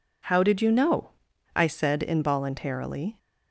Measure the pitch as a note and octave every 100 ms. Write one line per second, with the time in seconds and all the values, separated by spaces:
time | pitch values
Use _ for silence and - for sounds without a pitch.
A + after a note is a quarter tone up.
0 | _ _ - F3+ F#3+ G3 A3 A3+ D4+ F3
1 | - _ _ _ _ - E3 - D3 D3
2 | - D#3+ D3+ C#3 C#3 C3+ C#3+ B2+ C3 C#3
3 | F3 - _ _ _